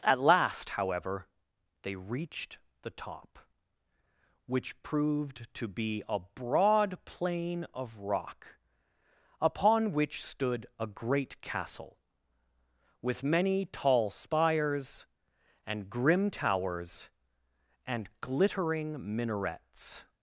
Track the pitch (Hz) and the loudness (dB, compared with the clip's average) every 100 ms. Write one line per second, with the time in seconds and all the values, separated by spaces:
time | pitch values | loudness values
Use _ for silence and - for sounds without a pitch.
0 | - 131 139 180 127 - - - 98 90 | 4 4 6 6 4 -2 -6 -2 0 0
1 | 95 95 - _ _ _ _ _ 98 95 | -2 -6 -8 _ _ _ _ _ -8 -8
2 | 95 127 165 - - - _ _ 110 - | -6 -6 -6 -10 -12 -14 _ _ -14 -10
3 | - 78 - - _ _ _ _ _ _ | -10 -10 -14 -20 _ _ _ _ _ _
4 | _ _ _ _ - 127 - - - 151 | _ _ _ _ -2 -2 -2 -14 -2 0
5 | 151 147 147 - 117 - 110 95 110 107 | 2 0 -2 -8 -14 -8 -6 -2 -2 -2
6 | - 104 92 - 123 147 202 214 202 180 | -2 -4 -4 -10 -2 2 4 4 2 -4
7 | - - 180 175 170 175 165 - 123 113 | -14 -4 -2 -2 -2 -4 -6 -6 -8 -6
8 | 101 98 - - - - _ _ _ _ | 0 0 0 -14 -20 -20 _ _ _ _
9 | _ _ _ _ 156 - 202 226 220 147 | _ _ _ _ 0 4 4 4 2 0
10 | 151 - - - 127 120 110 - 110 101 | 0 -2 -10 -2 0 0 -6 -8 -8 -4
11 | 113 139 131 - - 101 87 - 78 _ | 0 0 0 -10 -6 -6 -4 -8 -12 _
12 | _ _ _ _ _ _ _ _ _ _ | _ _ _ _ _ _ _ _ _ _
13 | 123 120 135 165 190 190 190 - 139 127 | -4 0 2 4 4 0 -2 0 4 4
14 | 107 - - 156 165 160 151 143 131 - | 4 -4 -2 2 4 4 0 -2 -4 -12
15 | - _ _ _ _ _ - 107 98 120 | -16 _ _ _ _ _ -6 -6 -4 2
16 | 135 180 202 - 131 95 92 87 87 - | 4 4 2 0 0 2 0 -4 -6 -10
17 | - _ _ _ _ _ _ _ - 120 | -14 _ _ _ _ _ _ _ -6 -6
18 | 98 _ - 135 196 - 165 160 156 151 | -6 _ -4 2 2 2 0 -2 -4 -6
19 | 95 110 117 104 92 82 _ - - - | -4 -2 0 0 -2 -4 _ -16 -14 -14
20 | - _ | -18 _